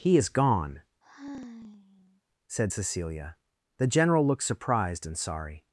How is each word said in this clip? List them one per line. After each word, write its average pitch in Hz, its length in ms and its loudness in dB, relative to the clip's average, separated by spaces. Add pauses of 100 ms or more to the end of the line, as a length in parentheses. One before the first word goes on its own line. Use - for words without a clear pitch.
"He 180 160 6
is 147 140 4
gone!" 90 540 0 (1600)
said 107 260 -2
Cecilia. 80 640 -6 (440)
The 131 100 2
general 160 400 4
looked 139 160 0
surprised 107 640 -2
and 80 120 -10
sorry. 78 440 -8 (100)